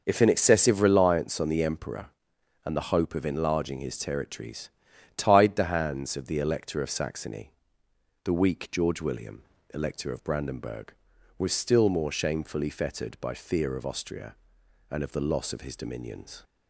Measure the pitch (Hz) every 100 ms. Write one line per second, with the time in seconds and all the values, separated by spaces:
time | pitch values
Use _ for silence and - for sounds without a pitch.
0 | - - 110 87 - 110 123 98 101 98
1 | 92 85 65 - 78 80 80 78 - 55
2 | - _ _ _ _ _ - 73 - 87
3 | 82 80 73 71 80 78 65 67 67 -
4 | - 71 64 - 57 55 - _ _ -
5 | _ - - 101 104 98 87 85 78 69
6 | 69 69 65 78 73 76 - 76 67 -
7 | 69 - - 53 - _ _ _ _ _
8 | _ _ - 87 95 82 - - 85 85
9 | 78 60 55 50 _ _ _ 73 76 -
10 | 71 60 - 73 71 64 60 55 53 _
11 | _ _ _ _ 92 - - 120 107 87
12 | 73 - 80 80 78 78 73 - 71 -
13 | 57 - 62 62 - 87 71 65 67 -
14 | - - 52 - _ _ _ _ _ 73
15 | 71 73 73 73 - - 67 - 58 62
16 | 58 50 - - _ _